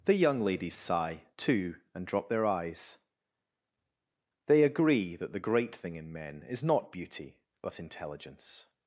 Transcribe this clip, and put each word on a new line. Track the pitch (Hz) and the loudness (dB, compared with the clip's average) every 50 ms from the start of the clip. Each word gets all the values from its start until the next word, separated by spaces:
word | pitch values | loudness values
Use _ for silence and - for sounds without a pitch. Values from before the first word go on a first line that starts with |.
| _ | _
The | - 202 | 4 4
young | 196 175 147 139 123 | 6 6 4 4 4
ladies | 107 98 95 90 92 87 - | 2 2 2 0 -2 -2 -2
sigh, | - - - 90 85 82 82 82 80 - _ _ | -2 0 2 2 0 0 -2 -6 -10 -14 _ _
too, | - - - 131 101 90 87 85 - _ _ _ | -4 0 2 2 2 0 -4 -6 -10 _ _ _
and | 92 90 | -10 -6
drop | - - 101 - - | -2 -2 -2 0 0
their | 117 110 110 | 0 2 2
eyes... | 107 98 87 85 85 82 - - - - - _ _ _ _ _ _ _ _ _ _ _ _ _ _ _ _ _ _ _ _ _ _ _ _ _ _ _ _ _ | 2 2 0 -2 -4 -4 -4 -4 -4 -6 -8 _ _ _ _ _ _ _ _ _ _ _ _ _ _ _ _ _ _ _ _ _ _ _ _ _ _ _ _ _
they | - 147 151 151 | 6 6 6 6
agree | 143 - - 160 156 147 113 95 87 85 | 6 4 4 4 4 4 4 2 -2 -4
that | 85 90 - 85 | -8 -8 -6 -6
the | 98 | -6
great | - 110 113 120 120 117 - | -2 2 2 2 2 0 -8
thing | - - 90 82 | -10 -10 -10 -10
in | 80 80 80 | -10 -12 -12
men | 80 80 78 76 73 73 - | -12 -10 -10 -10 -12 -14 -10
is | - 127 123 | -8 -6 -4
not | 147 160 156 123 - - | 0 2 2 2 0 -4
beauty | - 90 82 - - - 78 67 _ _ _ _ _ _ | -12 -12 -10 -10 -10 -12 -12 -14 _ _ _ _ _ _
but | - 92 - - | -10 -10 -10 -10
intelligence. | 85 80 - - 85 76 73 73 - 69 69 - - - - - - _ _ _ _ | -12 -12 -12 -10 -10 -10 -10 -12 -14 -18 -18 -16 -14 -14 -14 -14 -16 _ _ _ _